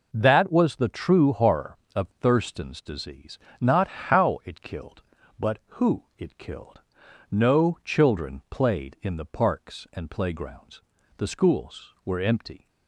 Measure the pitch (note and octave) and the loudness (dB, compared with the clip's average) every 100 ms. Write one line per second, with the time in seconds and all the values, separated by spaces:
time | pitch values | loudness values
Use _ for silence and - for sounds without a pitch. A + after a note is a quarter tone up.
0 | _ A2+ C3 C#3+ F#3+ D#3+ E3 - A2+ - | _ 2 6 6 4 2 2 0 -4 -2
1 | - F#3 C#3 G2+ A2+ D#2 C2+ - _ G2+ | 2 4 4 4 2 2 -4 -18 _ -6
2 | F#2+ _ B2 B2 - - C#2 D2 - D2 | -6 _ 2 2 -2 -12 -12 -12 -14 -12
3 | - C#2+ - - - - A#2+ D#3+ F#3+ - | -12 -18 -20 -20 -20 -4 0 2 0 -8
4 | - F#3 E3 F2+ - - - D2+ - - | 2 4 4 -2 -10 -16 -12 -12 -12 -20
5 | _ _ _ - G#2+ A2 _ - B3 - | _ _ _ -4 -4 -4 _ -2 -2 -2
6 | _ _ E2+ _ - C2 - - _ _ | _ _ -16 _ -14 -12 -14 -20 _ _
7 | - - _ G2+ A#2+ D3 E3+ E3+ - - | -20 -20 _ 2 4 4 2 -2 -4 2
8 | D3 F#2+ C#2+ C#2 _ - B2+ F2+ C2+ - | 2 2 -6 -10 _ -2 0 0 -6 -10
9 | G2+ D#2+ D#2 - A2 D2+ - - - - | -8 -8 -10 -2 0 0 -10 -20 -14 -12
10 | D#2+ - F#2 D2+ C#2 C2+ _ - _ _ | -10 -4 -4 -4 -10 -12 _ -20 _ _
11 | _ - G2+ - F#3 C3+ - - - _ | _ -8 -8 2 2 2 -4 -18 -20 _
12 | - F2+ G2 A2+ - D2 _ _ | -8 -2 0 -2 -4 -20 _ _